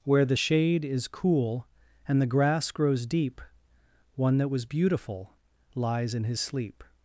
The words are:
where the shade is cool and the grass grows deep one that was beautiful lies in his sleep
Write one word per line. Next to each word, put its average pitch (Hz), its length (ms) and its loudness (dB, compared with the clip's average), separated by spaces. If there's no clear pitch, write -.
where 139 220 4
the 131 120 2
shade 160 500 2
is 131 220 -4
cool 127 600 0
and 139 140 2
the 131 40 2
grass 143 460 0
grows 139 340 0
deep 143 360 -2
one 131 220 2
that 139 120 0
was 127 160 -2
beautiful 143 720 -2
lies 120 380 -2
in 117 100 -2
his 113 160 -4
sleep - 460 -8